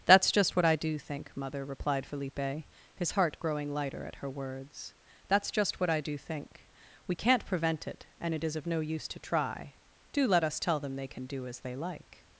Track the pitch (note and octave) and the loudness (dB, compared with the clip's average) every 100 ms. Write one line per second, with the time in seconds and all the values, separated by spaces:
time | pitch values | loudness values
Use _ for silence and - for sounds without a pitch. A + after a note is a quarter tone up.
0 | - F#3 - G#3 F#3+ - E3 D#3+ D#3+ D3+ | 10 8 10 4 4 4 4 4 0 -4
1 | - C#3+ - - C3+ C#3 C3+ C#3 D3+ C#3 | -4 -8 -8 -8 -6 -6 -6 -4 0 0
2 | C3 C#3+ C#3 - C#3 D3 - - - - | -2 -6 -6 -4 -4 -4 -10 -20 -20 -6
3 | F3 - E3+ - D#3+ D3+ D3 D3 C#3+ C#3+ | -2 2 0 0 -2 -2 -2 -2 -4 -4
4 | C#3+ - C#3 C#3 C3+ C3 C#3 - - - | -8 -8 -8 -6 -6 -8 -10 -14 -16 -18
5 | - - - G3+ - - G3+ - F3 D#3 | -20 -20 0 0 2 0 0 0 0 2
6 | D3+ D3 - D#3 - - - - - - | 0 -6 -4 -8 -8 -18 -20 -20 -20 -14
7 | - F3+ A3+ B3+ - F3 D#3+ D#3+ - - | -4 0 4 2 2 0 2 0 -6 -10
8 | - _ E3 D#3+ D#3+ D3+ D#3 E3 D#3 D#3 | -16 _ -4 -2 -2 -2 -2 -2 -2 -4
9 | - - - E3 C3 - C#3+ - _ _ | -6 -12 -2 0 0 -4 -12 -16 _ _
10 | - - C4 F3 D#3+ - - D3+ C#3 C3+ | -6 0 4 4 4 -2 0 0 0 -4
11 | C3+ - C3 C3+ B2+ A#2+ B2+ B2+ E3+ D#3+ | -6 -8 -6 -6 -6 -8 -8 -6 -6 -8
12 | - - - | -14 -20 -20